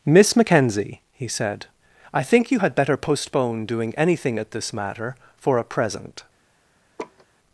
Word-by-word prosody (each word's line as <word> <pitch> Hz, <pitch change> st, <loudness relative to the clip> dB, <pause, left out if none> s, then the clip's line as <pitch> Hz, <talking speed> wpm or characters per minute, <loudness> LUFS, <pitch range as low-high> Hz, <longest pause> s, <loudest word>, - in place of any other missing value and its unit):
"Miss 190 Hz, +8 st, +7 dB
Mackenzie," 140 Hz, -, +3 dB, 0.2 s
he -, -, -9 dB
said, -, -, -4 dB, 0.4 s
"I -, -, 0 dB
think 235 Hz, -, +3 dB
you 265 Hz, -, +2 dB
had 195 Hz, -4 st, 0 dB
better 140 Hz, 0 st, +2 dB
postpone 125 Hz, -6 st, -2 dB
doing 115 Hz, 0 st, -4 dB
anything 150 Hz, -7 st, 0 dB
at 110 Hz, -, -9 dB
this 115 Hz, -, -6 dB
matter 110 Hz, +4 st, -7 dB, 0.2 s
for 140 Hz, -4 st, +1 dB
a 115 Hz, -, -1 dB
present." -, -, -6 dB
130 Hz, 145 wpm, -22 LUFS, 115-165 Hz, 0.4 s, Miss